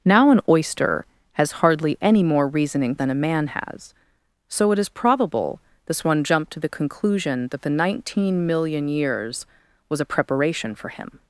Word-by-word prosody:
Now 220 +9 +8
an 235 -7 +6
oyster 160 -1 +2 0.3
has 150 0 +1
hardly 160 -3 +2
any 205 0 +5
more 145 -4 +2
reasoning 140 -3 -1
than 135 -2 -2
a 130 - -1
man 155 +1 0
has, - - -10 0.5
so 210 -1 +2
it 205 - +2
is 205 - -1
probable 245 - 0 0.2
this 165 -1 -3
one 155 -2 +2
jumped 155 +1 +1
to 160 - -12
the 155 -1 -3
conclusion 150 -5 -2
that 140 -1 -9
the 150 - -4
nineteen 190 - -1
million 160 -3 -1
years 130 -5 -3 0.4
was 150 0 -3
a 150 - -1
preparation 140 -5 -1
for - - -11
him. - - -15
155 Hz, 170 wpm, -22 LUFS, 145-185 Hz, 0.5 s, Now